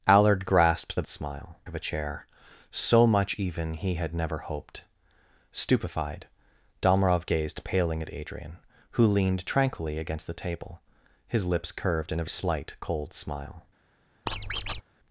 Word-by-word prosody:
Allard 100 -1 +6
grasped 85 -3 +3
the - - -2
smile 70 -1 -2
of - - -13
a - - -6
chair; 75 -1 -6 0.4
so 115 0 +7
much 100 -1 +1
even 80 -3 -4
he 90 +3 -4
had 85 0 -5
never 80 -2 -4
hoped. 75 -2 -10 0.7
Stupefied, 75 -2 -1 0.5
Dalmorov 90 -2 +2
gazed 75 -1 -2
paling 85 -4 -1
at 80 - -9
Adrian, 80 +4 -11 0.3
who 115 -2 +4
leaned 95 -3 0
tranquilly 80 - -1
against 80 +1 -6
the - - -5
table, 85 0 -9 0.5
his 110 -5 -1
lips 85 -1 0
curved 80 -4 -3
in 85 - -2
a 80 - -2
slight - - +3
cold 75 -4 -6
smile. 70 -2 -2
85 Hz, 135 wpm, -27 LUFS, 80-95 Hz, 0.7 s, so